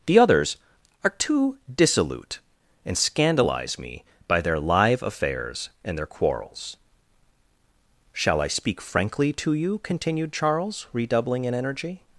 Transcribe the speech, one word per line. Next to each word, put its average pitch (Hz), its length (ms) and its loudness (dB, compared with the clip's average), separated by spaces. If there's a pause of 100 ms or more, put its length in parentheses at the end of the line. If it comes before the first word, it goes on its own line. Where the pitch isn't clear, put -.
The 185 140 6
others 101 380 4 (460)
are 202 140 2
too 269 400 0 (160)
dissolute, 82 680 2 (460)
and - 120 -4
scandalize 95 800 0
me 62 260 -12 (240)
by 85 140 4
their 80 180 0
live 98 440 4
affairs 64 680 -6 (140)
and 82 140 -6
their 76 80 -4
quarrels. - 720 -4 (1400)
Shall 78 280 0
I 73 60 -2
speak - 340 -4
frankly 143 520 -2
to 156 200 -2
you?" 180 260 -2
continued 160 540 -4
Charles, 165 600 -2
redoubling 123 520 0
in 120 80 -2
energy. 139 460 -6 (180)